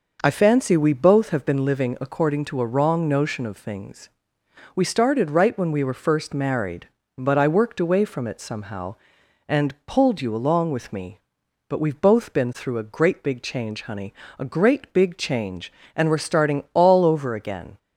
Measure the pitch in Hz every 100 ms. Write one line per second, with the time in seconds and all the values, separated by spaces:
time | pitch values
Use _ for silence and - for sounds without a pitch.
0 | _ _ 185 - 208 247 - 165 151 131
1 | 165 214 214 147 - 139 135 139 127 123
2 | 135 - 156 147 147 139 120 127 151 165
3 | 160 139 147 - 117 98 - 98 107 -
4 | - _ _ _ _ - - - 175 -
5 | 240 277 165 156 214 - 170 147 135 127
6 | - 156 - 143 139 127 95 87 - _
7 | _ - 131 143 147 175 233 - 170 185
8 | 208 - 117 - - 110 101 98 92 117
9 | _ _ _ _ - 147 143 - - 262
10 | 269 196 123 110 135 170 165 127 - 101
11 | 90 - _ _ _ _ _ 143 156 135
12 | 196 233 - 147 123 - - 117 104 -
13 | 165 - 143 123 - 131 113 107 - 101
14 | 95 - - - 131 160 214 285 - 180
15 | 185 170 - 127 101 90 - _ - -
16 | 160 156 - 165 151 143 - - 180 185
17 | 170 156 135 110 104 92 82 98 _